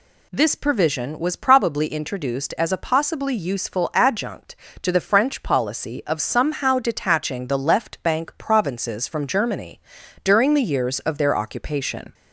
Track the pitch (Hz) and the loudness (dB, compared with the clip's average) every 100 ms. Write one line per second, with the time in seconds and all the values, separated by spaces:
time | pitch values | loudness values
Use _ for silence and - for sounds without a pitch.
0 | _ _ _ 180 302 - 294 233 160 135 | _ _ _ 0 0 2 0 2 2 2
1 | 123 120 175 175 - 269 196 143 156 156 | -4 -2 -4 -2 4 4 4 0 -2 -2
2 | 151 196 143 120 - - 165 185 - 262 | -4 -4 -2 -4 -6 -2 -2 -2 2 0
3 | 294 285 277 240 165 196 - 185 175 185 | 2 -4 -2 -2 -2 -4 -2 -2 0 4
4 | 247 226 117 95 - - - - - 175 | 2 2 -8 -10 -16 -20 -20 -6 0 0
5 | - 202 254 - - 139 107 117 123 123 | 4 2 2 -4 0 2 2 -6 -8 -10
6 | - 156 - 247 285 294 269 262 240 - | -4 -4 0 2 0 0 0 0 0 -4
7 | 196 160 - 123 123 139 139 202 - - | 0 0 0 -6 -2 0 4 2 0 -4
8 | 165 160 165 _ - 220 170 120 - 107 | -2 -2 -4 _ 2 2 2 -4 -6 -6
9 | - 151 139 190 240 165 85 - _ - | -4 -4 -2 0 0 -2 -6 -16 _ -20
10 | - - - 208 277 294 214 139 123 - | -20 -6 4 4 6 2 2 0 0 -2
11 | - 143 143 87 110 123 - 147 131 - | -4 0 2 2 -2 -6 -4 -4 -4 -8
12 | - _ _ | -12 _ _